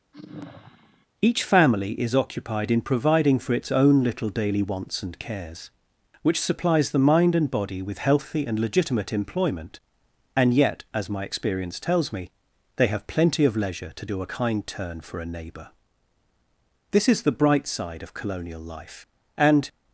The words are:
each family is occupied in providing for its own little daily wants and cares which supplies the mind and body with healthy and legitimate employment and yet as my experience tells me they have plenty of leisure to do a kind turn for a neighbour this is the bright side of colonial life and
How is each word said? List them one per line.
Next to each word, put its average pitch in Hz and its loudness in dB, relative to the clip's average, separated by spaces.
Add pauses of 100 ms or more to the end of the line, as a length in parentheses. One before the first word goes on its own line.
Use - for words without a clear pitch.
(1200)
each 233 2
family 113 4
is 113 -2
occupied 110 -2
in 117 4
providing 143 2
for - -2
its 123 -4
own 135 6
little 113 -2
daily 101 0
wants 95 -4
and 90 -8
cares 87 -10 (520)
which 170 0
supplies 160 0
the 143 2
mind 165 4
and 160 2
body 98 -4
with 98 -6
healthy 147 0
and 110 -2
legitimate 110 0
employment 104 -2 (560)
and 123 4
yet 123 2 (100)
as 104 -4
my 98 -4
experience 95 -4
tells 170 0
me 92 -8 (460)
they 127 4
have 104 -4
plenty 160 2
of 113 2
leisure 92 -4
to - -10
do 98 -4
a 90 -6
kind 113 -4
turn 85 -8
for 85 -10
a 82 -8
neighbour 80 -12 (1200)
this 202 2
is 226 2
the 151 2
bright 147 2
side 82 -8
of - -14
colonial 87 -8
life 82 -14 (300)
and 147 4 (220)